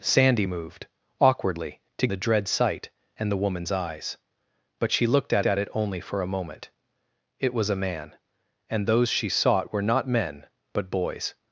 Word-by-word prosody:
Sandy 130 Hz, -7 st, +5 dB
moved, 85 Hz, -2 st, -7 dB, 0.3 s
awkwardly, 95 Hz, -, +2 dB, 0.2 s
to -, -, +2 dB
the 100 Hz, -, -2 dB
dread 105 Hz, 0 st, +1 dB
sight -, -, +1 dB, 0.3 s
and 105 Hz, -1 st, -1 dB
the 100 Hz, -, 0 dB
woman's 95 Hz, -3 st, -2 dB
eyes. 85 Hz, -5 st, -3 dB, 0.6 s
But -, -, 0 dB
she 120 Hz, -, +4 dB
looked 140 Hz, +3 st, +2 dB
at 100 Hz, -, +4 dB
at 100 Hz, 0 st, +3 dB
it 100 Hz, -, -1 dB
only 100 Hz, -5 st, -1 dB
for 100 Hz, -2 st, -3 dB
a 90 Hz, +1 st, -4 dB
moment. 95 Hz, -3 st, -6 dB, 0.7 s
It 130 Hz, -2 st, 0 dB
was 110 Hz, -3 st, 0 dB
a 100 Hz, -, +2 dB
man; 90 Hz, -6 st, -4 dB, 0.5 s
and 105 Hz, -3 st, -2 dB
those 120 Hz, +1 st, +4 dB
she -, -, +1 dB
sought -, -, +3 dB
were 105 Hz, -1 st, -1 dB
not 115 Hz, +5 st, +2 dB
men, 80 Hz, -13 st, -1 dB, 0.3 s
but 100 Hz, -2 st, -2 dB
boys. 95 Hz, -1 st, -2 dB
100 Hz, 175 wpm, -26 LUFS, 90-110 Hz, 0.7 s, Sandy